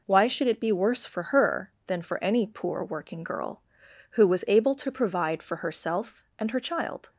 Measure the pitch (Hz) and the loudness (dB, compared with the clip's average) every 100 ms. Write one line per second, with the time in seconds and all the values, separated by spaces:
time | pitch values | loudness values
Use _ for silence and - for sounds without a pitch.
0 | - 190 233 - 254 226 220 185 202 247 | 4 4 4 2 0 0 0 2 2 0
1 | - - 170 277 190 - - _ - 175 | -4 -8 2 2 4 0 -8 _ -6 -6
2 | 165 170 185 240 208 - - 156 156 156 | -4 -4 0 0 0 -4 -6 -4 -6 -8
3 | - 165 170 101 64 - _ _ - - | -10 -12 -8 -6 -6 -8 _ _ -20 -20
4 | _ - 196 180 - 208 247 277 277 277 | _ 4 4 4 4 4 4 -2 -6 -4
5 | 220 175 160 160 - 170 160 - 165 175 | -2 0 -2 -4 -6 -6 -4 -4 -2 -4
6 | 226 - _ - 220 247 - 330 - - | -4 -16 _ -6 -4 -4 -4 -6 -6 -8
7 | - | -16